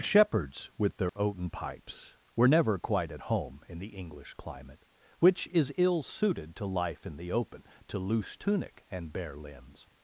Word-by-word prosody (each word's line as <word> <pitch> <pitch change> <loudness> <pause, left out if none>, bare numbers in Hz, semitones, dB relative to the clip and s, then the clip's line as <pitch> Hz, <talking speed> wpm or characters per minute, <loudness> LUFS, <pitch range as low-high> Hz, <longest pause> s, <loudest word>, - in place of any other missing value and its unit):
Shepherds 90 - +4
with 100 -1 +1
their 95 +2 -2
oaten 100 -4 -1
pipes - - -10 0.2
were 120 +2 +7
never 135 - +6
quite - - -1
at - - -10
home 70 +5 -3
in 85 -1 -10
the 100 +2 -10
English 80 -6 -11
climate, - - -13 0.3
which 180 0 +6
is 165 -7 +2
ill 180 -4 +4
suited 160 - -2
to 100 - -5
life 90 -2 -2
in 75 - -8
the 90 +1 -7
open, 120 -2 -2 0.2
to - - -4
loose 105 +3 -2
tunic, 205 -1 -2
and 85 -5 -7
bare 70 - -6
limbs. 70 -2 -15
95 Hz, 175 wpm, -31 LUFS, -, 0.3 s, were